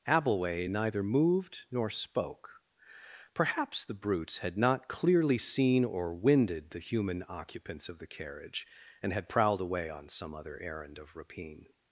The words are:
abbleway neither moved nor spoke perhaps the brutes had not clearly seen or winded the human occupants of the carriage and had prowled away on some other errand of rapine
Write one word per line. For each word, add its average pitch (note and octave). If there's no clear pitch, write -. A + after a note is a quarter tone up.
abbleway F#2
neither G2+
moved E3
nor A#2
spoke -
perhaps -
the A2
brutes G2
had F2+
not B2+
clearly E3
seen B2+
or F2
winded F#2
the E2+
human F#2
occupants E2
of E2+
the D#2+
carriage D2+
and F#2+
had G2
prowled G#2
away F2
on C#2+
some D#2
other D2+
errand D#2
of D2+
rapine D#2